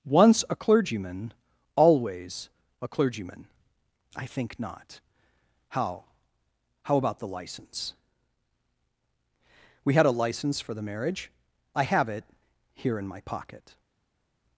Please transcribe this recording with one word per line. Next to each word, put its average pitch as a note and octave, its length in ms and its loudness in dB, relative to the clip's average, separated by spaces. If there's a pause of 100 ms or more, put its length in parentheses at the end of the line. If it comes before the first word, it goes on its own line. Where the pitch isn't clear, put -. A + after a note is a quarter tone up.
"Once F#3 460 6
a - 60 -2
clergyman, A2 760 0 (440)
always A#2 760 2 (320)
a B2 60 -8
clergyman." A2+ 600 -4 (680)
"I C#3 100 -8
think B2+ 340 -8
not. - 400 -12 (720)
How G2 360 -4 (800)
How C#3+ 120 2
about B2 220 -2
the A2+ 80 -10
license?" - 680 -12 (1900)
"We C#3 80 2
had D#3 140 6
a B2 100 2
license A#2+ 420 -2
for - 140 -10
the G#2+ 80 -8
marriage. G#2+ 500 -6 (440)
I C#3+ 80 2
have C#3 260 2
it G#2+ 160 -8 (520)
here A2 240 -4
in G2 80 -6
my F#2 140 -12
pocket." - 540 -12 (840)